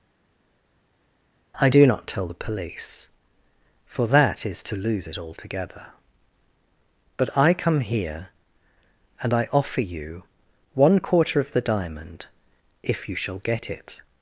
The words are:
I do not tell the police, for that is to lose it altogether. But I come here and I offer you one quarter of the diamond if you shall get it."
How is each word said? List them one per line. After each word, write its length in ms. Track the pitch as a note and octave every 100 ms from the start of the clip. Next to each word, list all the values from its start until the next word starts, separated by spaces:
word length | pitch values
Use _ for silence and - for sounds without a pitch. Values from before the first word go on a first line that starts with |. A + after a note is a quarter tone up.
| _ _ _ _ _ _ _ _ _ _ _ _ _ _ _ -
I 80 | C3+
do 180 | C#3+
not 220 | C#3 G#2 -
tell 220 | - F2+
the 180 | F2
police, 640 | - G#2 E2 - - - - _ _ _ _ _ _ _ _
for 180 | - A2+
that 400 | C#3 B2 - G#2+
is 160 | F2+
to 120 | - G2
lose 320 | G#2+ G#2 E2+
it 100 | D#2
altogether. 720 | E2 - - F#2+ F2 - - _ _ _ _ _ _ _ _ _ _ _ _ -
But 200 | B2+ -
I 160 | D3+
come 260 | F3+ E3+ D#3
here 480 | G2 A2+ E2 D#2 F#2+ _ _ _ _ _ _ _ _ _
and 100 | A#2+
I 160 | A#2 A#2
offer 300 | C#3+ C#3 -
you 440 | G2 E2+ D2+ E2+ - _ _ _ _
one 260 | C3 C#3+ F#3+
quarter 400 | - F3 D#3+ D3
of 120 | C3
the 100 | B2+
diamond 640 | - G#2+ F2 D#2 E2 E2 - _ _ _ _ _
if 260 | - A2+ -
you 80 | F#2
shall 220 | - F#2+
get 320 | A#2 A#2 -
it." 300 | - - - _ _